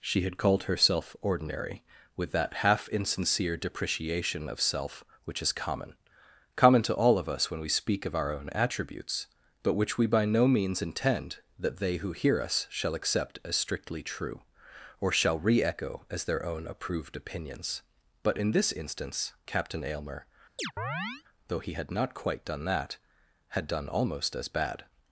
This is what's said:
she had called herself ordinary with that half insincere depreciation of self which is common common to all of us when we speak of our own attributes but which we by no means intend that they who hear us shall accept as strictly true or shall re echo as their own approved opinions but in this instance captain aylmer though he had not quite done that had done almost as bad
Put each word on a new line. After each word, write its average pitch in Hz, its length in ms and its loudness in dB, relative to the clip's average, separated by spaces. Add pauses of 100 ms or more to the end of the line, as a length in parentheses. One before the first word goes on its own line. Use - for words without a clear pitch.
she 90 200 2
had 92 140 -2
called 98 260 4
herself - 580 2
ordinary 78 640 -4 (340)
with 87 140 -2
that 80 240 0
half 104 340 4
insincere 92 640 0
depreciation 82 960 -2
of - 100 -6
self - 460 -2 (200)
which - 180 -6
is - 100 0
common - 400 -4 (640)
common 127 260 10
to - 140 0
all 113 240 6
of 80 100 -4
us - 220 0
when 80 100 -4
we 78 80 -4
speak - 360 0
of 90 100 -4
our 85 180 0
own 80 180 -6
attributes - 760 -4 (340)
but 95 120 2
which 101 240 2
we 117 80 6
by 110 180 4
no 110 240 6
means 98 340 4
intend 87 580 -2 (180)
that 78 180 -2
they 90 220 0
who 90 140 -4
hear 117 280 4
us - 300 -2
shall - 240 -2
accept - 500 -2
as - 120 -4
strictly - 460 -4
true - 400 -6 (580)
or 92 120 2
shall 82 260 4
re 104 240 4
echo - 480 -4
as 87 140 -4
their 82 200 -2
own 82 220 -4
approved 80 480 -4
opinions - 680 -8 (400)
but - 160 2
in 104 140 2
this 107 200 2
instance - 600 -6 (100)
captain 85 400 -2
aylmer 71 420 -6 (1200)
though 85 120 -4
he 85 140 -8
had 80 160 -6
not 113 240 -2
quite - 320 -6
done 73 200 -6
that 85 320 -2 (520)
had 85 160 -2
done 71 240 -4
almost 87 460 -2
as 62 120 -6
bad - 380 -4 (260)